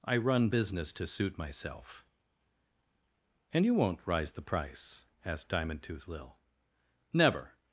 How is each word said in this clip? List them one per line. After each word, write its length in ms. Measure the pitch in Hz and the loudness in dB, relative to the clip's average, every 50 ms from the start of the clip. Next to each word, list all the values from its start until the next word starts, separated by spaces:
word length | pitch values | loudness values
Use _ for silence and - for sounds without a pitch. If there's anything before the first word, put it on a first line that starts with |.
| - | -2
"I 140 | - 123 | 0 0
run 320 | 117 110 131 131 123 117 | 2 2 4 4 4 4
business 460 | 107 123 120 110 90 92 87 78 - - | 4 4 2 2 2 -2 -2 -2 -4 -4
to 140 | - 87 | -4 -4
suit 300 | - - - 101 95 - | -4 0 0 0 -2 0
myself...." 680 | - 80 73 73 - - 78 67 - - - - - _ _ _ _ _ _ _ _ _ _ _ _ _ _ _ _ _ _ _ _ _ _ _ _ _ _ _ _ _ _ - | -4 -8 -6 -6 -6 -6 -8 -8 -10 -16 -18 -20 -20 _ _ _ _ _ _ _ _ _ _ _ _ _ _ _ _ _ _ _ _ _ _ _ _ _ _ _ _ _ _ 2
"And 120 | 160 190 | 4 4
you 100 | 240 247 | 4 4
won't 320 | 214 127 95 87 - - | 4 4 2 2 -2 -2
rise 260 | 95 87 80 78 78 - | 0 0 0 0 -2 -6
the 80 | - | -10
price?" 640 | 78 - - 85 73 71 - - - - - - - _ _ _ - | -4 -2 -2 -2 -2 -4 -10 -12 -12 -12 -12 -16 -18 _ _ _ -8
asked 240 | 90 80 78 - _ | -6 -6 -6 -4 _
Diamond 340 | 95 85 80 80 78 76 - | -2 -2 -2 -2 -6 -8 -8
Tooth 240 | - 82 - - | -12 -12 -12 -10
Lil. 300 | - 82 78 69 64 - _ _ _ _ _ _ _ _ _ _ _ _ _ _ _ - | -10 -12 -12 -12 -14 -20 _ _ _ _ _ _ _ _ _ _ _ _ _ _ _ 2
"Never!" 460 | 165 165 135 95 71 64 - _ _ _ _ | 6 6 6 4 2 -8 -12 _ _ _ _